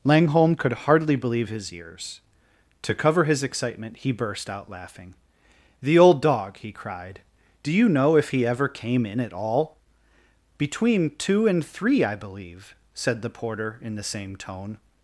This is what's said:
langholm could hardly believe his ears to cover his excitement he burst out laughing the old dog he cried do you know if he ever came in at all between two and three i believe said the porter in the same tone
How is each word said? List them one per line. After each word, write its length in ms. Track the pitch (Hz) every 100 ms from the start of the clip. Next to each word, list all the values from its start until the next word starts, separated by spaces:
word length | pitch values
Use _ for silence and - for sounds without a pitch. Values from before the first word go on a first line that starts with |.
langholm 520 | 135 156 165 160 160
could 180 | 160 131
hardly 420 | 120 - 156 156
believe 340 | 135 120 117 104
his 220 | 110 95
ears 500 | 87 82 82 - - _ _ _ _ _ _
to 120 | -
cover 300 | 107 156 170
his 180 | 156 143
excitement 540 | 135 - 123 107 110 117
he 140 | 135
burst 380 | 113 113 98 -
out 200 | 98 101
laughing 460 | 92 90 - 90 - _ _ _ _ _ _
the 180 | 131 170
old 220 | 180 147
dog 340 | 151 117 98 -
he 160 | 107
cried 480 | - 107 90 92 98 _ _ _ _
do 80 | 147
you 180 | 180 240
know 260 | 143 143 156
if 140 | -
he 160 | 131 117
ever 240 | 123 139
came 360 | - 113 127 110
in 140 | 113
at 140 | 113
all 420 | 90 110 123 156 _ _ _ _ _ _ _ _ _
between 600 | 147 - 233 214 156 -
two 300 | - 202 220
and 180 | 175 147
three 360 | - 208 277
i 140 | 113 104
believe 640 | 101 98 90 90 - _ _
said 280 | - - 113
the 80 | 110
porter 480 | - 117 107 110 113
in 140 | 117 107
the 80 |
same 340 | 104 107 98 98
tone 400 | - 95 101 107 _ _